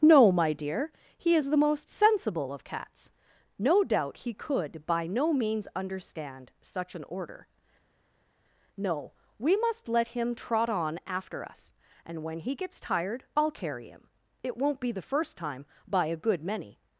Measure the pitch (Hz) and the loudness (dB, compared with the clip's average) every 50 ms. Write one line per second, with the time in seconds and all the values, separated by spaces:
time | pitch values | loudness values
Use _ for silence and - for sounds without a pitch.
0 | 311 311 320 285 240 196 180 175 165 156 156 151 151 143 151 208 294 320 _ _ | 10 10 10 10 10 8 8 6 2 2 0 -2 -4 -4 -2 -2 -4 -6 _ _
1 | _ _ _ _ - 339 339 320 269 277 294 285 302 294 302 294 - - - - | _ _ _ _ 0 4 4 4 4 4 4 4 4 4 2 -2 -4 -8 0 4
2 | 415 440 440 392 - 202 165 165 139 131 139 139 _ - - 139 - - _ - | 4 4 4 4 0 -2 -2 -2 -4 -4 -6 -10 _ -8 -8 -8 -8 -10 _ -14
3 | - - _ _ _ _ _ _ _ _ _ - 196 262 349 415 370 214 226 170 | -14 -14 _ _ _ _ _ _ _ _ _ -2 2 4 4 4 4 4 2 2
4 | 143 139 - - - 240 220 - - - 285 214 160 147 - 156 - - 170 170 | 2 -2 -6 -6 -8 -8 -8 -8 -4 -2 0 0 0 -2 -6 -10 -2 0 0 0
5 | 165 165 185 233 294 330 311 262 220 214 220 220 202 - _ 180 190 190 190 185 | 0 -2 0 0 2 2 2 2 0 0 -2 -2 -4 -6 _ -6 -6 -4 -6 -8
6 | - - - 160 151 139 131 131 131 - _ _ - - - 185 175 - - 165 | -8 -10 -10 -8 -8 -8 -10 -14 -16 -20 _ _ -14 -8 -6 -6 -6 -6 -8 -12
7 | - - - 190 175 - - - - _ _ _ _ _ _ _ _ _ _ _ | -10 -8 -8 -8 -8 -8 -12 -18 -18 _ _ _ _ _ _ _ _ _ _ _
8 | _ _ _ _ _ _ _ _ _ _ _ _ _ _ _ - 196 190 165 147 | _ _ _ _ _ _ _ _ _ _ _ _ _ _ _ -6 -2 -2 -2 -2
9 | 131 - _ _ _ _ _ _ 214 302 381 415 466 466 440 - - 233 226 233 | -4 -12 _ _ _ _ _ _ 0 2 2 2 2 0 -2 -4 -4 0 0 0
10 | 233 - - 240 233 240 240 - - - 233 220 233 233 214 180 160 151 156 - | 0 0 -4 -4 -2 -2 -4 -6 -4 -2 0 0 0 0 0 -2 -2 -2 -4 -6
11 | _ - 185 185 185 - - 143 113 - - - - - _ _ _ _ - - | _ -6 -6 -6 -6 -8 -10 -10 -10 -10 -12 -16 -18 -18 _ _ _ _ -20 -20
12 | _ - 170 160 156 160 160 170 156 240 277 - - 370 - - - - 214 170 | _ -10 -10 -8 -6 -6 -6 -4 -4 -6 -4 -4 -6 -8 -8 -12 -4 -2 -2 -2
13 | 175 196 220 262 - _ _ 302 302 311 302 - 185 151 135 120 120 85 87 - | -2 -4 -6 -8 -10 _ _ 0 0 0 -2 -4 -6 -6 -6 -6 -10 -14 -18 -20
14 | _ _ _ _ _ _ _ _ - 254 - - 269 294 277 - - 247 208 180 | _ _ _ _ _ _ _ _ -8 -8 -4 0 0 0 0 0 -4 -4 -4 -4
15 | 160 - 269 294 339 - - - 175 151 135 131 143 _ _ - _ - 196 185 | -6 -2 -2 -2 -2 -2 -6 -8 -6 -6 -6 -8 -12 _ _ -20 _ -2 0 0
16 | 165 156 170 160 - 226 196 151 151 180 214 202 135 104 117 _ _ _ _ | 2 0 -2 -2 0 0 0 0 -2 -4 -4 -6 -6 -12 -16 _ _ _ _